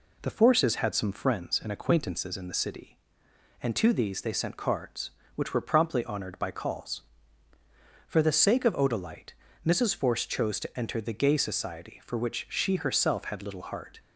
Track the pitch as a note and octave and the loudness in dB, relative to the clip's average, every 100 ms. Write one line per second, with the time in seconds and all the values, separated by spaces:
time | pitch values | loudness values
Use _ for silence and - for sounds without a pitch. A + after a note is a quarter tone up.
0 | _ _ C3+ - A#3 A#3+ A#2+ - A2 - | _ _ -6 6 6 6 2 2 0 0
1 | G#2 - C#3 G#2+ E2+ - G#2+ G2+ - C#3+ | -2 0 0 0 -2 -4 -4 -4 2 2
2 | - F2+ F#2 F#2+ F#2 - G#2 F#2 - _ | 2 -4 -6 -6 -4 -2 -4 -6 -16 _
3 | _ _ _ _ _ _ A#2+ A2 A3+ E3+ | _ _ _ _ _ _ -2 4 4 4
4 | G#2 F#2+ A2+ G2+ A2 - - F2+ F#2 - | 0 -2 -4 -2 -4 -2 -2 -2 -4 -10
5 | - _ _ - C#3 A#2+ - D#3 E3 B2+ | -12 _ _ -6 -2 -2 2 2 4 0
6 | A#2 G2+ F#2+ - G2 - C#3+ F2+ - - | -2 -6 -8 -6 -6 -4 -6 -6 -8 -12
7 | _ - _ _ _ - _ _ - - | _ -20 _ _ _ -20 _ _ -20 -20
8 | _ D#3+ D3+ - - B3+ B3 E3 C#3 A2 | _ 2 4 4 4 4 2 2 2 2
9 | F2 D#2 - - - - D#3+ F3 A#3 - | -4 -12 -16 -20 -20 -4 0 2 2 2
10 | C3 A#2 - - A2 G#2 - - A2+ A#2 | 2 2 -2 -2 -2 -2 -6 -6 -4 -4
11 | A2 A2 C#3 D3+ - - F#2 E2 E2+ - | -4 2 2 4 0 -2 -4 -8 -14 -18
12 | - A#2 A#2 - - - - F#3 D3 - | -6 -2 -2 -4 -6 -4 0 0 0 2
13 | D#3+ G#2+ - G2+ G#2 F#2 - F2+ - - | 2 0 -4 -6 -6 -8 -8 -8 -10 -18
14 | _ | _